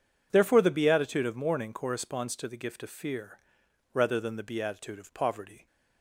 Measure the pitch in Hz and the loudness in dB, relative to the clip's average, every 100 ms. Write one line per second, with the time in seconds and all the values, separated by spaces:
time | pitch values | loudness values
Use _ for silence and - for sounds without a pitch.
0 | _ _ _ 196 196 233 185 151 151 160 | _ _ _ 4 8 6 6 4 4 4
1 | 139 151 123 113 147 156 110 - 131 123 | 2 0 -2 -2 -2 -2 -4 -6 -6 -4
2 | - 127 120 - 123 120 120 - 113 - | -6 -6 -6 -8 -10 -8 -10 -10 -14 -10
3 | 151 127 104 - _ _ _ _ _ 131 | -6 -6 -8 -20 _ _ _ _ _ 0
4 | 120 117 113 110 104 113 107 104 - 101 | 2 2 -2 -6 -6 -4 -4 -6 -12 -14
5 | 98 - 127 107 98 110 _ _ _ _ | -16 -4 -2 -2 -14 -20 _ _ _ _